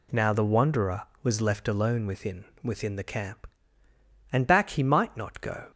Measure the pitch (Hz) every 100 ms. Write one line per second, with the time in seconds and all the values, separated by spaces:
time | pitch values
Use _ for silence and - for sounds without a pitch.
0 | _ 120 110 107 104 110 143 139 95 92
1 | - _ 127 107 107 101 - 104 110 120
2 | 104 95 107 92 - - 123 104 107 98
3 | - 117 98 110 - _ _ _ _ _
4 | _ - - 127 127 185 208 - 135 151
5 | 220 - 107 - - - -